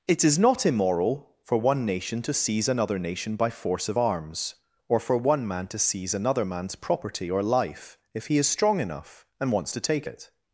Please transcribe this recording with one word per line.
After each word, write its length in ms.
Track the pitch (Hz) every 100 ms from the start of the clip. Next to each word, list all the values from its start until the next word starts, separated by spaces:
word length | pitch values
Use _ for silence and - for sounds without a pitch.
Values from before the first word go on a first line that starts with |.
| -
It 160 | 165
is 160 | 160 147
not 260 | 233 262
immoral 680 | 180 117 92 87 95 139 - _
for 140 | - 117
one 280 | 120 139
nation 360 | 113 92 - 117
to 100 | 117
seize 340 | 143 113 110 107
another 320 | 123 107 98
nation 360 | 85 92 113
by 140 | 107 117
force 380 | - 98 90 -
of 120 | 107
arms, 580 | 120 87 78 80 - - _ _ _
or 120 | 117
for 180 | - 123
one 300 | 127 151 110
man 200 | 90 92
to 100 | 110
seize 360 | - 98 92
another 300 | 101 117 131
man's 300 | 95 90 92
property 540 | - - 170 104 - 87
or 140 | 95
life 560 | 104 123 92 73 - - _
if 120 | 113 -
he 120 | 147
is 100 | 139
strong 320 | - 214 196
enough 460 | 101 73 - - _ _
and 140 | 135
wants 200 | 104 -
to 100 | 120
take 260 | - 156
it. 260 | 127 117 - _ _